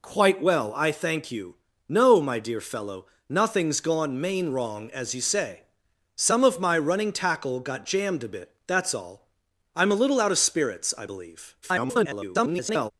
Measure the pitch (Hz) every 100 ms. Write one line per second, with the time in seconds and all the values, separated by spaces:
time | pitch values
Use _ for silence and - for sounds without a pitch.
0 | - 202 196 190 185 165 107 120 156 151
1 | 170 160 - 113 90 - _ _ - 185
2 | 254 208 139 120 110 110 - 117 101 95
3 | - _ _ 160 214 202 160 143 160 160
4 | 151 131 175 190 170 131 117 107 113 131
5 | 120 127 - 202 135 90 _ _ _ _
6 | _ - - 226 262 - 180 165 147 190
7 | 214 - 185 160 135 127 127 131 - 190
8 | 202 165 113 98 87 _ - 180 180 120
9 | 87 98 _ _ _ _ _ 165 190 202
10 | 262 269 208 170 - 165 131 90 - -
11 | 101 98 85 82 - _ - 185 127 240
12 | 175 104 95 95 143 175 139 214 110